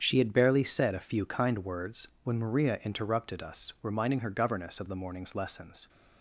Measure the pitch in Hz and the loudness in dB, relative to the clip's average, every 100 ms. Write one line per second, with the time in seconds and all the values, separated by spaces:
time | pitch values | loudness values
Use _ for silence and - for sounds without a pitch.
0 | - 131 117 123 127 139 131 - 123 92 | 4 4 4 6 6 6 2 2 2 0
1 | - 110 95 - 123 110 92 87 92 113 | -2 -2 -2 0 0 0 -2 -4 -6 -8
2 | - _ 127 117 110 127 147 104 107 101 | -14 _ -2 -2 2 2 2 0 -4 -4
3 | 107 113 - 90 80 - - - 110 107 | 0 0 -2 -8 -8 -10 -10 -8 -4 0
4 | 117 135 110 98 117 104 85 - 95 92 | 0 0 -2 0 2 0 -4 -8 -6 -6
5 | 92 90 90 104 95 - 85 - - - | -6 -6 -6 -4 -4 -6 -10 -10 -12 -14
6 | - _ | -20 _